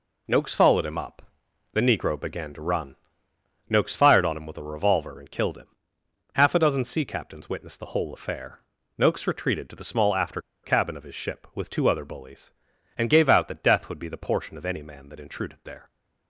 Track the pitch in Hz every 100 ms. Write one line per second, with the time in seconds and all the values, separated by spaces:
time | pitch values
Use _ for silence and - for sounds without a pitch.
0 | _ _ - 123 151 - 170 98 78 80
1 | 69 - - _ _ _ _ 107 127 104
2 | 85 76 82 87 76 71 80 87 71 -
3 | _ _ _ _ _ _ _ 107 101 -
4 | 143 110 87 78 78 78 76 76 101 90
5 | 73 69 71 - 101 62 - _ _ _
6 | _ _ _ - 143 170 156 139 120 160
7 | 143 85 - 78 - 95 80 - 90 104
8 | 80 71 - 76 65 - _ _ _ -
9 | 139 165 - - - 87 71 87 87 117
10 | 104 95 92 92 - _ - 123 82 76
11 | 71 - - - - - 92 - 127 80
12 | 71 71 65 69 - _ _ _ _ -
13 | 117 156 139 101 82 80 120 104 - 78
14 | 80 78 - 104 - 80 90 90 76 71
15 | 69 73 73 - 80 - - 67 - _
16 | _ _